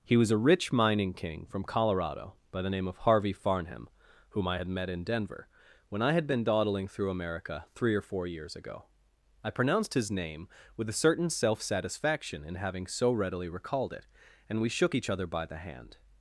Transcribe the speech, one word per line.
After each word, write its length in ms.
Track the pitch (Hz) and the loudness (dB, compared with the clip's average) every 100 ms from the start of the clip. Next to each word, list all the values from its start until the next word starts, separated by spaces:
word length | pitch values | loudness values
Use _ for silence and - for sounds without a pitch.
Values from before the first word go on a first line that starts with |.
He 140 | - 120 | 6 6
was 140 | 107 | 6
a 60 | 110 | 6
rich 360 | 127 180 - | 6 4 4
mining 400 | 127 110 104 95 | 4 4 4 0
king 320 | 87 85 80 | -2 -8 -8
from 180 | 87 101 | -8 -8
Colorado, 720 | - 113 113 92 80 69 - - _ | -2 2 2 2 0 -4 -12 -16 _
by 100 | 92 | -4
the 80 | 95 | -2
name 180 | 95 92 | -2 -4
of 100 | - | 0
Harvey 360 | - 110 101 | 4 6 4
Farnham, 540 | 95 101 92 78 58 57 _ - - _ | -2 0 0 -2 -12 -16 _ -20 -20 _
whom 180 | 107 90 | -2 0
I 100 | |
had 120 | 90 90 | -2 -2
met 220 | 92 92 | -4 -4
in 140 | 87 | -4
Denver, 440 | 87 117 101 - - _ - - _ | -2 -4 -4 -10 -16 _ -20 -20 _
when 120 | 104 | 0
I 120 | 123 | 2
had 120 | 170 | 2
been 180 | 151 127 | 2 0
dawdling 440 | 113 110 107 98 98 | 4 4 4 0 -2
through 240 | - 98 | -2 -2
America 540 | 92 85 85 - 78 - | -2 -4 -6 -8 -10 -10
three 180 | - 120 | 0 2
or 80 | 104 | 2
four 240 | - 95 | 0 -6
years 300 | 87 82 78 | -6 -8 -10
ago. 300 | - - - - _ _ _ _ _ | -12 -12 -14 -16 _ _ _ _ _
I 80 | 110 | -8
pronounced 420 | - 127 202 214 | 0 2 2 2
his 180 | 139 101 | 0 0
name 360 | 98 82 76 90 - - - | -2 -4 -8 -14 -18 -18 -8
with 120 | 110 | -6
a 100 | 107 | 2
certain 300 | 160 165 170 | 2 4 -2
self 320 | - 113 110 | 2 2 2
satisfaction 840 | - 98 90 - 151 156 - 82 | -2 -4 -4 -4 -2 -2 -6 -10
in 100 | 76 | -8
having 320 | 90 98 92 92 | -6 -4 -4 -8
so 240 | - 123 | 0 2
readily 380 | 120 92 90 87 | 4 0 -2 -6
recalled 440 | 90 - 139 110 | -8 -4 -4 -4
it, 140 | - _ - - - _ | -8 _ -20 -20 -20 _
and 120 | 110 | -2
we 80 | 113 | 0
shook 260 | - 175 | 2 2
each 160 | 123 - | 2 0
other 180 | 92 90 | -2 -2
by 200 | 82 82 | -4 -4
the 100 | 78 | -8
hand. 400 | 85 64 57 - - _ | -10 -12 -16 -20 -20 _